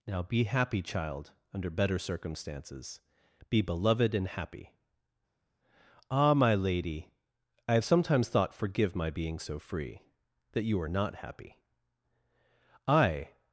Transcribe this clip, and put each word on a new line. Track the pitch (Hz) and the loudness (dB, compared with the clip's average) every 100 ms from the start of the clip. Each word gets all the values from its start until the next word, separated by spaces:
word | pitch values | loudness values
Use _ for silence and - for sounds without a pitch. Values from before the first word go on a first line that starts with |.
| - | -6
"Now, | 92 | -6
be | 90 117 | -2 0
happy, | 110 131 123 101 | 0 0 0 -2
child, | - 92 80 69 82 _ _ | -2 -4 -4 -8 -12 _ _
under | 98 87 | -8 -6
better | 82 98 92 | -2 0 0
circumstances. | - 85 85 78 - 71 - 67 - - _ _ _ _ - | -4 -6 -6 -10 -10 -12 -12 -14 -14 -18 _ _ _ _ -2
Be | 113 | 0
beloved | 90 85 104 113 117 | 0 0 2 2 2
and | 104 95 | 0 -4
happy!" | - 80 - - _ _ _ _ _ _ _ _ _ _ _ _ _ _ | -6 -10 -12 -18 _ _ _ _ _ _ _ _ _ _ _ _ _ _
"Ah, | 131 147 | 4 6
my | 143 120 | 6 6
Lady, | 104 95 87 85 78 - _ _ _ _ _ - | 4 2 0 -2 -8 -12 _ _ _ _ _ 2
I | |
have | 117 | 2
sometimes | - 175 170 139 117 | 4 2 4 2 2
thought | 113 95 | 0 0
forgive | - 104 95 101 | -2 -4 0 0
my | 87 82 | 0 -4
being | 78 80 80 | -2 -6 -6
so | - 76 | -8 -10
free | - 90 65 53 _ _ _ _ _ | -6 -6 -6 -12 _ _ _ _ _
that | 120 | -4
YOU | 110 101 | 0 -2
are | 80 | 0
not | 95 104 | -2 -2
happy." | - - - - _ _ _ _ _ _ _ _ _ _ _ _ _ - | -4 -14 -14 -20 _ _ _ _ _ _ _ _ _ _ _ _ _ 2
"I!" | 156 107 76 76 _ _ | 4 4 0 -8 _ _